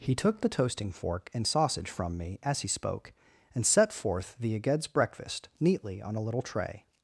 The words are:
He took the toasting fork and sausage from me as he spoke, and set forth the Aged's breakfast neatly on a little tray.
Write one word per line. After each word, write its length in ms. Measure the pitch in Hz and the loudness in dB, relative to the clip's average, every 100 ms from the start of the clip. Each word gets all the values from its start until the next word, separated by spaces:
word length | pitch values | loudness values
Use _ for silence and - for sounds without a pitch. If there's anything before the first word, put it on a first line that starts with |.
He 140 | - | 0
took 260 | 131 202 214 | 2 2 2
the 80 | 247 | 0
toasting 420 | - 123 - 104 | 2 0 0 -6
fork 380 | - 90 90 - | -4 -4 -4 -4
and 160 | 117 107 | -2 2
sausage 440 | 151 151 - 92 | 4 2 0 -6
from 260 | - 87 87 | -4 -4 -2
me 240 | 85 98 | -6 -4
as 200 | 143 139 | -2 -2
he 80 | - | -2
spoke, 420 | - 101 92 - _ _ _ _ | -2 -2 -4 -10 _ _ _ _
and 120 | - 110 | -2 4
set 260 | - 214 | 6 4
forth 460 | - 104 90 - - | 2 0 0 -4 -4
the 160 | 113 110 | -2 0
Aged's 320 | 120 151 - | 2 0 0
breakfast 600 | 147 117 - - - - _ | 2 2 0 -12 -12 -12 _
neatly 420 | 165 190 104 95 | 2 2 -2 -8
on 140 | 104 110 | -6 -4
a 60 | |
little 200 | 110 120 | -2 -2
tray. 440 | - 110 90 104 _ _ | -2 -4 -4 -8 _ _